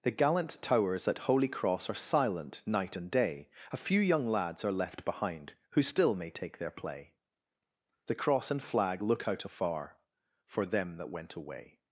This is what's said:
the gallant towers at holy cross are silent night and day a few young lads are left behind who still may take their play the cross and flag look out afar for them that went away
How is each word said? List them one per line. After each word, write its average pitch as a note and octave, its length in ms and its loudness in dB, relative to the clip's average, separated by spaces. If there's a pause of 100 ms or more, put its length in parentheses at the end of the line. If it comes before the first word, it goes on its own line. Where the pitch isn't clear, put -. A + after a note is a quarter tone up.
the B2+ 80 2
gallant D#3 520 2
towers F#2+ 440 2
at - 220 0
holy C3+ 180 4
cross F#2+ 400 0
are - 200 -2
silent F#2+ 580 0
night G2 320 -2
and F2+ 160 -6
day E2 380 0 (240)
a C3+ 40 -6
few G3 220 2
young D#3+ 280 4
lads F#2 360 0
are G#2 80 2
left F#2 320 -4
behind E2 520 -4 (160)
who D3 100 4
still C3+ 340 4
may E2+ 140 -6
take - 280 -8
their E2 120 -4
play D2 460 -10 (920)
the A#2+ 100 0
cross C3+ 340 2
and C#3+ 140 -2
flag F#2+ 400 0
look A2 240 2
out G2+ 180 -2
afar E2 540 -4 (480)
for G2+ 200 -2
them F2+ 320 -2
that D#2 120 -8
went E2 240 -8
away C#2+ 460 -12 (120)